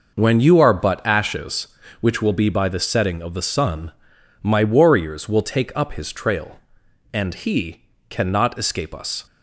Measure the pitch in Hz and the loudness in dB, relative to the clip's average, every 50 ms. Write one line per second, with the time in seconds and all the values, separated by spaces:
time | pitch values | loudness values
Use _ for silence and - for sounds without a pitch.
0 | _ _ _ - 107 113 117 113 123 156 180 165 151 123 101 87 - 98 90 - | _ _ _ 0 2 4 4 6 6 6 6 8 6 6 4 4 2 0 0 0
1 | - 110 107 107 104 - - 78 - - - - - _ _ _ - - - _ | 0 0 2 2 0 -2 -8 -8 -10 -8 -10 -10 -10 _ _ _ -20 -20 -14 _
2 | - 117 113 - 110 107 98 95 107 104 87 98 95 95 92 87 - - - 117 | -2 -2 0 2 0 0 2 2 0 0 2 0 -2 0 -2 -4 -6 -2 -2 0
3 | 107 95 85 82 85 85 87 92 - - - 139 143 104 80 80 82 82 _ _ | 0 0 -4 -6 -10 -8 -8 -6 -6 -4 -2 -2 -2 -2 -4 -6 -10 -12 _ _
4 | _ _ _ _ _ _ _ _ - 101 110 107 107 107 110 135 165 170 143 98 | _ _ _ _ _ _ _ _ -2 0 2 2 2 4 6 6 6 6 6 4
5 | 80 78 78 76 - - 104 110 101 - - 135 127 - - 143 147 - - - | 0 -4 -10 -12 -8 0 0 0 0 0 -4 -4 -4 -4 -4 -6 -6 -6 -6 -10
6 | 76 - - - - 117 101 80 73 - - - _ _ - _ _ _ _ _ | -10 -10 -12 -4 -2 -2 -2 -2 -6 -12 -18 -20 _ _ -20 _ _ _ _ _
7 | _ _ - 110 101 90 87 - - 220 208 131 85 82 82 _ _ _ _ _ | _ _ -6 -4 -4 -4 -6 -4 -4 -2 -2 -2 -4 -6 -12 _ _ _ _ _
8 | _ _ - - 107 92 95 101 117 120 - 131 113 - - 95 82 - - - | _ _ -6 -4 -2 0 2 0 0 0 -2 -4 -6 -6 -6 -6 -8 -8 -12 -12
9 | - - - - - _ _ _ | -10 -10 -10 -12 -12 _ _ _